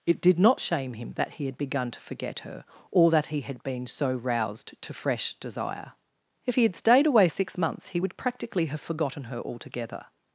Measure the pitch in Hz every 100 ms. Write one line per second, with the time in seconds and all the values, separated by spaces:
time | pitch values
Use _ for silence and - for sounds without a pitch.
0 | - 156 175 170 208 254 - 156 131 113
1 | 123 - 143 - 135 127 139 135 123 -
2 | - 127 123 - - - - - _ 185
3 | 165 156 - 151 127 127 - 127 123 -
4 | 135 127 123 120 107 107 - - - -
5 | 147 120 - - 123 110 107 98 127 _
6 | _ _ _ _ - 247 226 - - 254
7 | 294 240 180 - 190 - 165 - - 175
8 | 180 - 254 - 233 185 160 147 - 160
9 | 143 - 120 123 - 120 127 123 113 98
10 | - _ _